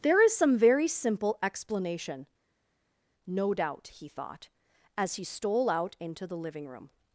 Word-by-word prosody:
"There 350 +9 +7
is 445 -1 +6
some 310 - +4
very 250 +8 +6
simple 220 - -1
explanation, 175 -8 -5 1.0
no 195 +2 -1
doubt," - - -5
he - - -17
thought, - - -13 0.5
as 195 -4 -2
he 190 - -9
stole 220 +8 -1
out 170 0 -2
into 170 +2 -9
the 175 -2 -9
living 155 -3 -9
room. 125 -2 -17
200 Hz, 150 wpm, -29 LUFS, 170-235 Hz, 1.0 s, There